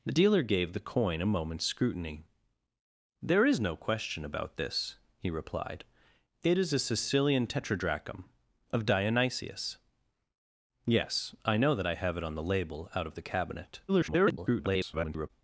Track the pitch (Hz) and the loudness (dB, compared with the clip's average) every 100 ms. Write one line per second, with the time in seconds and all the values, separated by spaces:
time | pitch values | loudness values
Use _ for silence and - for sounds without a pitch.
0 | 135 135 196 202 117 95 87 98 - 127 | 2 4 6 4 4 2 2 -4 -2 0
1 | 101 80 98 95 80 82 - - 123 87 | 2 2 2 2 0 -4 -4 0 0 0
2 | 82 78 - _ _ _ _ _ _ _ | -6 -8 -14 _ _ _ _ _ _ _
3 | _ _ 120 190 262 214 98 80 - 110 | _ _ 2 4 6 4 2 0 -2 -2
4 | - - 76 76 73 - 71 - - - | -2 -6 -4 -4 -6 -4 -4 -4 -6 -12
5 | _ _ 92 80 - - - - - _ | _ _ -4 -4 -4 -6 -6 -10 -16 _
6 | _ _ _ _ 165 180 175 139 - 113 | _ _ _ _ 0 2 2 0 0 -2
7 | - 139 143 135 120 143 - 95 87 76 | 0 2 4 2 2 -4 -2 -2 0 -2
8 | - - - _ _ _ _ 120 110 98 | -6 -14 -16 _ _ _ _ -2 2 2
9 | 101 117 127 - - - - - _ _ | 4 2 0 -2 -10 -8 -10 -12 _ _
10 | _ _ _ _ _ _ _ _ - 113 | _ _ _ _ _ _ _ _ 2 2
11 | 73 - - - - 107 139 120 87 85 | 2 -6 -8 -6 0 2 2 2 0 0
12 | 92 85 82 78 82 95 82 76 82 92 | -2 -2 -4 -4 0 0 -2 -8 -6 -4
13 | 80 78 - 92 85 82 - - - 190 | -4 -8 -4 -4 -4 -6 -12 -16 0 2
14 | - 165 196 - 90 117 80 95 - - | 2 2 2 2 0 0 2 0 0 -4
15 | 82 78 76 _ | -4 -4 -8 _